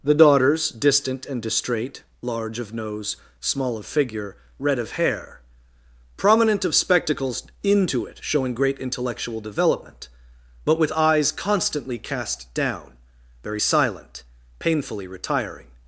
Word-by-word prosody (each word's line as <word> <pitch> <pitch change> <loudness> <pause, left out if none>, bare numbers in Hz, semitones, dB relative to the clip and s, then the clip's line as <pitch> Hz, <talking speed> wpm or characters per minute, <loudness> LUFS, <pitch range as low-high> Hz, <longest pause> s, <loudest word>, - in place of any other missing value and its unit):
The 150 +2 +5
daughters, 145 0 +6
distant 135 +1 +2
and 125 -5 -5
distrait, 115 +3 -2 0.2
large 115 -2 -4
of 115 -3 -7
nose, 105 -2 -4 0.2
small 125 - -1
of 105 - -11
figure, 110 -9 -2 0.2
red 140 -1 0
of 115 - -5
hair(!), - - -2 0.8
prominent 215 -1 +5
of 180 -5 +1
spectacles; 150 -8 +2 0.2
into 195 - +2
it - - -16
showing 130 -4 0
great 135 +2 0
intellectual 125 -3 -4
development, 110 - -1 0.6
but 160 - +3
with 155 - +2
eyes 155 -2 +4
constantly 155 -10 -1
cast 60 - -5
down, 65 - -3 0.5
very 105 0 -4
silent, - - +1 0.4
painfully 140 - -2
retiring. 90 -8 -4
130 Hz, 125 wpm, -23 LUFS, 110-150 Hz, 0.8 s, daughters